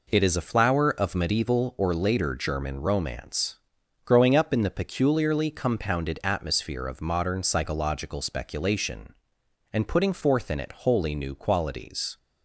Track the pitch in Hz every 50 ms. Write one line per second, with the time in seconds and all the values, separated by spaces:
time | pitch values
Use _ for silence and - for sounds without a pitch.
0 | _ - - 101 95 92 85 87 - - - 117 113 123 131 143 147 147 - -
1 | 101 92 - 90 87 82 104 113 113 117 123 120 123 123 - - 95 90 85 82
2 | 92 101 117 120 80 71 64 64 - 78 71 67 69 69 67 69 73 92 104 98
3 | 82 67 60 58 - - - - - - - _ _ _ _ _ _ _ _ _
4 | _ - 123 120 123 127 131 147 160 - 139 120 107 92 - - 95 - - -
5 | 131 143 156 160 156 156 156 151 156 156 147 - - 127 117 107 - 110 92 85
6 | 82 80 80 - - 95 101 - - 78 76 - - - 69 62 64 65 65 -
7 | 78 82 85 87 87 92 92 92 92 - - - 80 80 78 78 76 76 76 73
8 | - - - 71 - - - 65 64 - - 73 80 98 107 98 - - 60 52
9 | - - - _ _ _ _ _ _ _ _ _ _ _ - 110 107 - - -
10 | 190 196 185 - - 147 135 120 - - 78 71 64 - - - - 127 123 104
11 | 82 78 73 73 69 67 69 _ - - 98 87 82 73 64 60 53 - - -
12 | - - - _ _ _ _ _